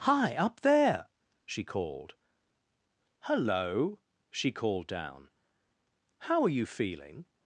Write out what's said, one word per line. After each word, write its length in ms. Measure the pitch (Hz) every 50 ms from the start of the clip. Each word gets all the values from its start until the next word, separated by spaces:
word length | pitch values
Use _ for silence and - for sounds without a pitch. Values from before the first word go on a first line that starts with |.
| -
"Hi, 280 | 262 285 285 247 170 -
up 260 | 143 175 226 - -
there," 440 | - 277 294 294 294 240 135 87 80 _ _ _ _ _ _ _ _
she 180 | - - 113 98
called. 520 | - - 98 87 78 69 67 71 71 - _ _ _ _ _ _ _ _ _ _ _ _ _ _ _ _ _ _ _ _ _
"Hello," 800 | - - 302 254 143 107 95 92 92 90 90 107 147 190 208 _ _ _ _ _ _ _
she 200 | - - - 135
called 360 | - - 117 110 101 92 85
down. 420 | - 95 87 80 71 67 69 69 _ _ _ _ _ _ _ _ _ _ _ _ _ _ _ _ _ _
"How 240 | _ - - 330 339
are 80 | 285 190
you 160 | 143 123 110
feeling?" 600 | - - - 117 95 85 73 71 73 80 139 175 _ _ _ _